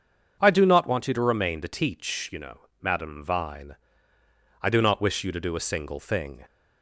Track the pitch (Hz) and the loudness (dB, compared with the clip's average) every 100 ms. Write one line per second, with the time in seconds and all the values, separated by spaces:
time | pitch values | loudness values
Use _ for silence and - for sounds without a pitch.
0 | _ _ _ _ 202 185 190 180 - 123 | _ _ _ _ 4 6 6 6 4 -2
1 | - 117 120 113 92 80 - - 151 82 | 0 0 2 2 0 -2 -8 -4 -4 -4
2 | - - - 82 69 - _ _ 95 87 | -8 -8 -8 -10 -12 -16 _ _ -2 -2
3 | 78 76 73 90 78 71 71 69 _ _ | -4 -10 -4 -4 -4 -12 -16 -20 _ _
4 | _ _ _ _ _ _ 98 113 110 98 | _ _ _ _ _ _ 0 4 4 2
5 | 101 - 95 85 87 82 - 82 71 73 | 0 -2 -6 -4 -4 -4 -4 -4 -6 -10
6 | - 101 73 65 - _ _ _ | -4 -4 -4 -12 -20 _ _ _